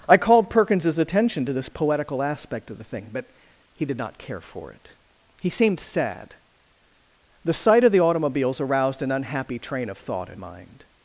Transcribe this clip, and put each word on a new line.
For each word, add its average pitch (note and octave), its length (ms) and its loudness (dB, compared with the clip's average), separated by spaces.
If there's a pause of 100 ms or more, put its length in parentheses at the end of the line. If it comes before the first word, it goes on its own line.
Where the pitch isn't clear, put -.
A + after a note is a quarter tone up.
I F3+ 100 8
called A3+ 320 4
Perkins's F3+ 500 2
attention F3 460 0
to C#3 80 -4
this B2+ 160 -4
poetical D3 540 -2
aspect C#3 480 -6
of G#2 60 -12
the G#2+ 60 -16
thing, G#2 280 -12
but B2+ 160 -10 (460)
he - 120 -4
did C3 120 -4
not A#2 200 -8
care G2 240 -10
for D2+ 300 -14
it. - 180 -20 (520)
He F3+ 80 -2
seemed G#3 300 0
sad. A2 560 -6 (1080)
The E3 100 0
sight A3+ 300 4
of A#3+ 80 6
the F#3+ 80 6
automobiles D3 600 2
aroused C3+ 400 0
an C3 100 -2
unhappy C3+ 460 -4
train B2 320 -6
of G2 80 -10
thought F2+ 320 -6
in F2 100 -16
mind. F2+ 480 -18 (200)